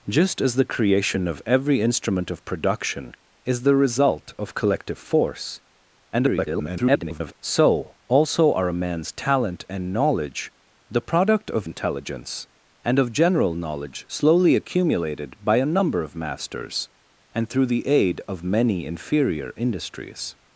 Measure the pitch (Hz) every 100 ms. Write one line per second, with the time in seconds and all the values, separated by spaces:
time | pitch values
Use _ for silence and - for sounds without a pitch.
0 | - 113 190 - 127 123 127 - 104 98
1 | 98 95 90 78 - 131 139 135 113 120
2 | - 92 90 87 - 87 95 104 - 78
3 | 65 - _ _ - 123 131 139 139 120
4 | 139 76 - - 104 - 104 95 - 80
5 | - 160 87 67 - - _ _ _ _
6 | _ 117 131 92 87 85 73 101 123 143
7 | 80 78 80 - - - 151 82 139 _
8 | _ 131 156 - 156 92 90 87 87 85
9 | 78 - - 135 107 87 - 95 92 104
10 | 139 95 73 - - _ _ _ _ 120
11 | - 165 190 214 - 110 85 - 90 71
12 | 69 65 58 - - _ _ _ 117 131
13 | 120 113 165 180 95 82 80 73 71 -
14 | - - 147 175 180 120 - 180 180 98
15 | 80 76 69 - 107 117 139 180 185 95
16 | 78 80 78 69 - 60 58 - - _
17 | _ _ _ 113 113 131 127 120 117 143
18 | 95 85 - 92 87 104 123 92 71 82
19 | - 151 123 78 65 - 123 98 - -
20 | 50 - - - _